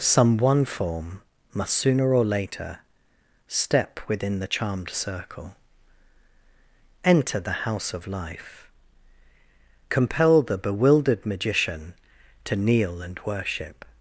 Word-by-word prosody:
Some 115 -3 +6
one 135 +4 +4
form 85 -4 -7 0.3
must - - -2
sooner 130 0 +3
or 120 -2 +5
later 100 -2 -4 0.7
step - - 0
within 100 -2 -3
the 95 - -5
charmed 95 -4 -4
circle, - - -7 1.5
enter 170 -11 +4
the 100 +4 -4
house 105 -3 -3
of 90 -1 -9
life, 90 -4 -10 1.2
compel 160 +5 +5
the 105 -7 -4
bewildered 120 +4 +3
magician 90 -5 -2 0.5
to - - -2
kneel 100 -4 +1
and 90 +1 -11
worship. 100 -2 -6
105 Hz, 105 wpm, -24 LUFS, 95-130 Hz, 1.5 s, Some